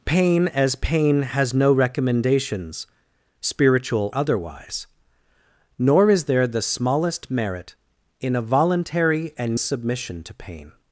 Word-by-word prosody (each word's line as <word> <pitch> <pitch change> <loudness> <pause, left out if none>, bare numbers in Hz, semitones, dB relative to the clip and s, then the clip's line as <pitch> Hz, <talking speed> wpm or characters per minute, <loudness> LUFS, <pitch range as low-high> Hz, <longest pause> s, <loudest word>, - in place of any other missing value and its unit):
Pain 175 +1 +3
as 135 -4 +1
pain 150 -2 +1
has 135 -1 -1
no 135 +1 +4
recommendations, 125 - 0 0.5
spiritual 130 -6 +1
otherwise; 90 - -4 0.9
nor 140 +11 +5
is 195 -6 +4
there 125 -2 +2
the 115 -2 -4
smallest 150 +10 -1
merit 100 -9 -5 0.4
in 130 -1 -3
a 120 - -1
voluntary 160 +4 0
and 120 -2 -3
submission 120 -9 -4
to 85 - -16
pain. 80 -3 -16
130 Hz, 115 wpm, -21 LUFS, 120-150 Hz, 0.9 s, nor